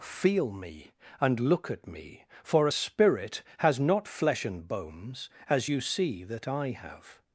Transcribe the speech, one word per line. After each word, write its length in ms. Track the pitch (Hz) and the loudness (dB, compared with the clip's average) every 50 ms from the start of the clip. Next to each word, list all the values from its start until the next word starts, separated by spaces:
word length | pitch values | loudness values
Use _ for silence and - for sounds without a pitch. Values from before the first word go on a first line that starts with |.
Feel 480 | - - - - - 190 202 196 151 113 | -14 -14 -8 2 2 4 4 4 0 0
me, 440 | 98 98 92 87 78 78 - - _ _ - - - - | -4 -8 -10 -10 -12 -14 -16 -20 _ _ -20 -20 -2 0
and 200 | 143 131 127 113 | 2 2 4 2
look 300 | 120 139 175 165 - - | 4 2 2 2 0 -8
at 180 | 107 - - | -8 -8 -8
me, 380 | - 82 78 78 76 - - - _ - - - | -14 -14 -14 -14 -16 -18 -20 -20 _ -20 -20 -4
for 240 | - - 156 151 | 2 4 4 4
a 60 | 147 | 4
spirit 720 | 139 - - - _ - 214 202 135 98 95 110 - - - - - | 0 -2 -4 -6 _ 6 6 6 6 2 -4 -8 -10 -12 -14 -16 -4
has 220 | - - 160 135 123 | 2 2 4 4 4
not 280 | 139 151 190 214 202 | 4 4 4 2 0
flesh 380 | - - - 160 156 131 - - | -6 -4 0 0 2 2 0 -4
and 220 | 113 92 87 85 | -6 -6 -8 -6
bones, 600 | 85 113 101 85 78 78 82 95 123 131 - - - _ - - - | -6 -6 -6 -6 -8 -12 -12 -12 -12 -12 -12 -14 -16 _ -20 -2 0
as 200 | 151 131 113 - | 0 0 2 0
you 120 | 143 135 | -2 -2
see 420 | 127 - - - 185 160 107 87 | -2 -4 -2 -2 -2 -2 -2 -8
that 240 | 90 95 113 110 - | -8 -10 -10 -8 -6
I 260 | 131 135 147 143 135 | -6 -4 -4 -4 -6
have." 500 | 117 - - 78 - - - - - - _ _ | -6 -8 -12 -14 -16 -16 -20 -20 -20 -20 _ _